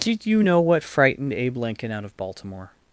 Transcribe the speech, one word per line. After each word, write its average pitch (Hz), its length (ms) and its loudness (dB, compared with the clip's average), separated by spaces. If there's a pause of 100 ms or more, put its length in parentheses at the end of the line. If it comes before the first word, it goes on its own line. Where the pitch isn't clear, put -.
Did 226 240 -2
you 214 160 4
know 180 220 6
what 165 240 2
frightened 135 480 2
Abe 123 240 -2
Lincoln 113 340 -4
out 107 140 -6
of 98 100 -16
Baltimore? 95 560 -10 (220)